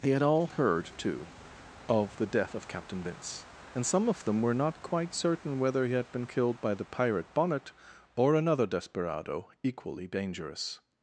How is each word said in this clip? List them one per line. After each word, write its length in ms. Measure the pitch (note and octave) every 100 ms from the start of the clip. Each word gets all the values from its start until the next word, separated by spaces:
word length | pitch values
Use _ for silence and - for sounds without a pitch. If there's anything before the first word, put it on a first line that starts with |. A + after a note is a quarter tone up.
They 80 | C#3
had 140 | C3+
all 240 | C#3+ D#3 E3+
heard, 380 | - B2 E2 - -
too, 280 | G#2+ C2 D2+ - - - - - -
of 300 | A2+ G2+ -
the 80 |
death 300 | G#2 A2 F#2
of 120 | - -
Captain 360 | F#2 - F#2+
Vince, 440 | F2 E2 - - - - -
and 100 | B2+
some 240 | A#2+ F#3 A#3
of 160 | G3
them 160 | - G#2+
were 140 | A#2
not 260 | A#2+ D3+ -
quite 300 | - E3+ E3+
certain 460 | - E3+ E3 D3+ C3+
whether 280 | C3 C3+ B2+
he 60 |
had 180 | B2+ A#2+
been 140 | B2 A#2+
killed 340 | - A#2+ A#2+
by 140 | A2+
the 100 | G2+
pirate 480 | G#2+ - B2 G2 E2+
Bonnet 380 | - F3 C#3+ - - - - _
or 200 | - C3+
another 320 | D#3 E3 C#3+ G#2
desperado 840 | F2+ - F#2+ F2 D#2 D2+ D2+ - -
equally 440 | C3 B2+ - C#2+ F2+
dangerous. 760 | G2 G2 F2+ D#2 D#2+ - - _ _